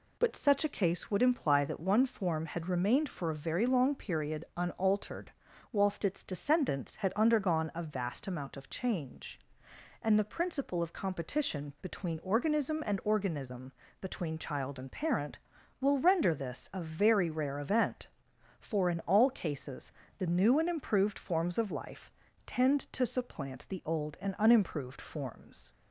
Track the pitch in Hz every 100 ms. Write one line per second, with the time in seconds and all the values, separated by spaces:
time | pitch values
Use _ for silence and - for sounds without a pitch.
0 | _ _ 240 - - 277 294 - 175 175
1 | - 196 254 247 165 143 143 - 180 214
2 | 262 - 185 160 160 170 170 175 190 262
3 | 311 - 165 151 156 165 247 254 262 285
4 | - 160 151 156 - - 175 - 190 196
5 | - 101 208 _ _ - - 208 202 -
6 | 196 - - 185 - 320 254 139 - -
7 | 190 - 226 226 190 160 160 165 160 135
8 | 123 - - 175 139 143 - - 247 190
9 | 143 139 - - _ - - - - -
10 | 226 214 208 - 359 320 - 175 170 -
11 | 196 185 156 196 - 139 143 - 170 -
12 | 175 160 185 220 311 302 277 311 - 196
13 | 214 214 185 151 127 123 131 _ - _
14 | 196 - 165 160 - 143 135 139 131 -
15 | 311 190 147 - _ - _ _ 269 285
16 | 320 381 202 143 131 127 - 190 160 160
17 | 214 214 170 156 143 143 143 220 151 -
18 | - _ _ _ - _ - 208 180 170
19 | - 196 254 - 160 143 - 127 - -
20 | - _ 175 175 208 277 330 339 - 202
21 | 202 - - 165 175 175 214 160 - -
22 | - _ _ _ - - 254 285 - -
23 | 247 - - - 139 127 - 190 - 165
24 | 151 - 196 - 220 233 196 156 127 -
25 | - 151 135 - 113 - - _ _